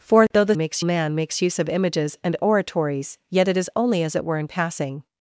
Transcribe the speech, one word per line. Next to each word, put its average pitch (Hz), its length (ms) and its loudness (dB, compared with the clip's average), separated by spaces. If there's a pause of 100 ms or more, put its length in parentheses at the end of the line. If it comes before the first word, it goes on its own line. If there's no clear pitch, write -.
For 220 320 6
though 208 100 6
the 202 140 2
makes 160 260 -4
man 165 320 0
makes 160 260 -4
use 180 180 0
of 160 100 -2
Images 165 540 -2
and 170 180 -2
Oratories, 165 760 0 (140)
yet 185 180 2
it 185 80 0
is 185 180 -2
only 233 280 0
as 160 120 -4
it 180 100 -2
were 160 120 -2
in 151 100 -4
passing. 151 580 -6 (200)